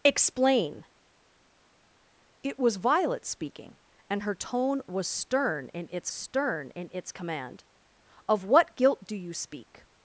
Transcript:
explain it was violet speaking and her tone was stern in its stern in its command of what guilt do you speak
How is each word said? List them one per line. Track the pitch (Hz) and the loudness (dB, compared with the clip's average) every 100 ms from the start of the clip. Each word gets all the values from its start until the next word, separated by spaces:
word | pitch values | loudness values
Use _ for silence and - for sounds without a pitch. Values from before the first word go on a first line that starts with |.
explain | 285 277 - - 262 262 151 104 - _ _ _ _ _ _ _ _ _ _ _ _ _ _ _ | 4 4 -2 2 2 4 0 -6 -16 _ _ _ _ _ _ _ _ _ _ _ _ _ _ _
it | 180 - | -8 2
was | 247 196 | 2 2
violet | 220 320 311 151 | 2 4 2 -2
speaking | - - 143 - - - _ _ _ | -6 -8 -8 -10 -18 -20 _ _ _
and | 202 | -4
her | 208 | -2
tone | 190 - 247 262 277 - | -6 -4 0 0 -2 -2
was | 185 180 | -4 -2
stern | - - 262 254 151 127 | -6 -2 0 0 -2 -6
in | 170 170 | -10 -6
its | 175 - | -6 -6
stern | - - 262 277 160 135 - | -10 -4 -2 0 -2 -6 -10
in | 175 | -8
its | 185 - | -8 -10
command | - 175 151 127 - _ _ _ _ _ - - | -10 -6 -6 -8 -14 _ _ _ _ _ -12 0
of | 202 | 0
what | 190 226 233 - | 6 6 6 4
guilt | 254 - | 4 4
do | - | -6
you | 208 175 | -8 -8
speak | 165 - 139 110 - - _ | -8 -10 -12 -14 -20 -20 _